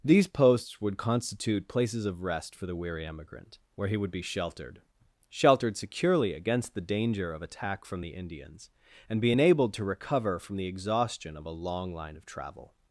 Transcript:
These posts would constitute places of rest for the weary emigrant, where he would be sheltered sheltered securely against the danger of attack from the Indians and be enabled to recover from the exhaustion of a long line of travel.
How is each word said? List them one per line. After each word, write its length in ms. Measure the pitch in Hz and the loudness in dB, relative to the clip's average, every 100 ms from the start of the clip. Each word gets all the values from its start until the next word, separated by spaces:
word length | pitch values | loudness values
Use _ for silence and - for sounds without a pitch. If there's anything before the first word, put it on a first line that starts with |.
These 240 | 135 190 185 | 8 6 6
posts 540 | - 131 120 - - | 6 8 8 2 -4
would 160 | 104 98 | -4 -2
constitute 680 | 117 120 - 104 - 104 - | 0 0 0 -6 0 0 0
places 400 | 127 120 113 104 | -2 0 0 -4
of 160 | 87 | -4
rest 320 | 92 82 - | -4 -4 -6
for 100 | - | -10
the 100 | 92 | -8
weary 300 | 87 87 80 | -6 -6 -6
emigrant, 540 | 80 78 78 - - - _ | -8 -10 -14 -18 -18 -20 _
where 120 | - 101 | -6 -2
he 100 | 104 | 0
would 140 | 98 | -2
be 120 | 90 | -4
sheltered 580 | 87 98 85 - 65 - _ _ _ _ _ | -6 -4 -6 -6 -14 -16 _ _ _ _ _
sheltered 440 | - 151 135 117 101 | 4 6 6 2 -4
securely 560 | 104 - 170 175 107 | -10 -2 0 2 0
against 400 | 78 98 120 117 | -2 0 0 -2
the 80 | - | -8
danger 500 | 87 101 117 104 87 | -4 0 0 -2 -4
of 100 | 78 | -6
attack 440 | 82 - 101 98 | -12 -8 -8 -8
from 180 | - 92 | -8 -8
the 140 | 85 | -8
Indians 560 | 90 90 78 65 80 - _ _ - - | -10 -12 -12 -14 -18 -20 _ _ -20 -4
and 140 | 110 | 0
be 100 | 117 | 4
enabled 440 | 120 165 165 120 | 6 6 6 4
to 100 | 98 | 2
recover 560 | 98 98 - 139 110 87 | -4 -4 0 0 2 -2
from 160 | - | -4
the 120 | 98 92 | -4 -4
exhaustion 680 | 92 95 113 117 - 80 | -4 -2 0 0 -4 -12
of 100 | 76 | -12
a 120 | 80 82 | -10 -8
long 360 | 87 90 92 | -4 -4 -4
line 220 | 82 78 | -8 -10
of 100 | 78 | -14
travel. 500 | - - 71 62 - _ _ | -14 -12 -12 -12 -20 _ _